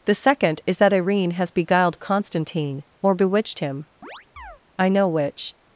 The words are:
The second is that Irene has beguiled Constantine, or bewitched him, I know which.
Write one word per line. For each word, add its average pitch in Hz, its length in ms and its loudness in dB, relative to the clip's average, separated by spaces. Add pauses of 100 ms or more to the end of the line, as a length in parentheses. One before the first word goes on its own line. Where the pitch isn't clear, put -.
The 208 100 2
second 190 500 2
is 185 120 0
that 202 160 6
Irene 190 380 0
has 175 200 -2
beguiled 180 480 2
Constantine, 156 840 -4 (200)
or 196 100 4
bewitched 190 460 0
him, 143 260 -6 (920)
I 185 100 2
know 196 200 2
which. 151 460 -4 (220)